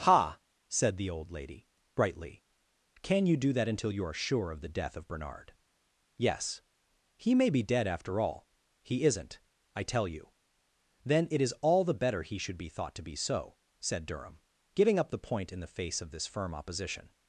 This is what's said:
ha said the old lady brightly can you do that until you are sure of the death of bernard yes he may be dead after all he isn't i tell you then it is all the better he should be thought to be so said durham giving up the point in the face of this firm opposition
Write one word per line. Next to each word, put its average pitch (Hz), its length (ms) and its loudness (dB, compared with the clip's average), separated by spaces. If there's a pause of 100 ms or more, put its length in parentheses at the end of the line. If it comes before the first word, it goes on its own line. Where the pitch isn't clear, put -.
ha 123 340 6 (280)
said 104 300 2
the 95 140 -2
old 80 180 -8
lady 73 380 -12 (260)
brightly 82 500 -2 (600)
can 196 240 2
you 165 100 6
do 135 160 2
that 117 140 2
until 110 240 -2
you 98 120 -2
are 82 120 -4
sure 107 340 0
of 78 120 -8
the 73 140 -12
death 80 220 -4
of 80 100 -12
bernard 76 460 -10 (640)
yes - 460 -2 (540)
he 247 180 2
may 254 160 6
be 135 100 4
dead 120 240 2
after 95 340 -2
all 98 280 -2 (360)
he - 200 -2
isn't 110 380 2 (340)
i 101 80 -4
tell 113 240 0
you 80 240 -10 (760)
then 156 240 2
it 143 120 2
is 123 180 2
all 175 240 4
the 156 160 0
better 113 220 0
he 98 160 -6
should 92 180 -6
be 82 140 -10
thought 85 260 -8
to 82 80 -10
be 78 140 -10
so - 400 -4 (240)
said 82 240 -4
durham - 360 -10 (320)
giving 202 240 4
up 160 120 0
the 107 80 -4
point 101 340 -4
in 90 80 -8
the 82 80 -8
face - 320 -6
of 80 120 -10
this 78 160 -8
firm 92 280 -6
opposition 90 540 -8 (180)